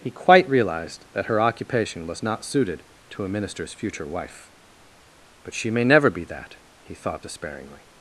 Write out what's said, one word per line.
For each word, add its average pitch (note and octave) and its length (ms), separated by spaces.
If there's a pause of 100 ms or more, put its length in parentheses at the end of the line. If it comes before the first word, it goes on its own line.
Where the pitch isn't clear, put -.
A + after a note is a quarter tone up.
He C3 80
quite F3+ 400
realized F2 640
that G2 140
her A2+ 120
occupation A2 680
was E2+ 160
not A2+ 200
suited G2+ 380 (300)
to - 120
a F#2 60
minister's F#2+ 460
future F2 320
wife. D#2 440 (920)
'But - 100
she - 180
may A#2+ 140
never C#3+ 260
be F2 140
that,' - 320 (260)
he E2+ 120
thought D#2+ 300
despairingly. - 680 (140)